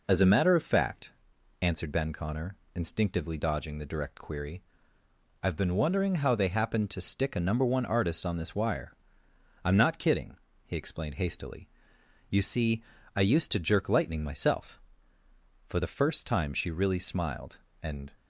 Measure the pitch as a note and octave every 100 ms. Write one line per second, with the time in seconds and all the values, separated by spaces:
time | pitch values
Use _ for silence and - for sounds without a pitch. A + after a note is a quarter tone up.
0 | - F2+ F#2 A2+ E3+ F3 - G#2 A#1+ -
1 | - _ _ _ _ _ F2 E2 D#2 D#2+
2 | D#2 D#2 D#2 D#2 F2 - _ - E2 -
3 | G#2 F2+ D#2 D#2+ D#2 D2+ D#2 D2+ D2 D#2
4 | C#2+ - - D2 D2 F2 _ _ _ _
5 | _ _ _ _ F#2+ D#2+ F#2 F#2 D3+ F#3+
6 | G3 F3 C#3 A2 F#2 G#2+ A2 A2 G#2 -
7 | - - C3+ F#2+ F2 A#2+ B2+ C3 B2 A#2
8 | F2+ E2 F2 E2+ D#2+ G2+ A2+ D2 - _
9 | _ _ _ _ _ _ F2+ F#2+ C#3 -
10 | E3+ G2 - - _ _ _ E2 - -
11 | D2+ D2 F2+ - C#2 C#2+ E2 _ _ _
12 | _ _ _ G2 F#2+ B2 A#2 A2+ - -
13 | - G2 G2+ D3+ - G#2 E2 G2+ - A#2
14 | D#3+ D#2+ D2 - D3+ - - - - -
15 | _ _ _ - _ _ _ F2 - -
16 | C#3+ - - G#2+ D2+ C#2 F2+ D#2+ G2 F#2
17 | - F2+ E2 A#1+ C2+ - _ _ D#2 C#2+
18 | C#2 -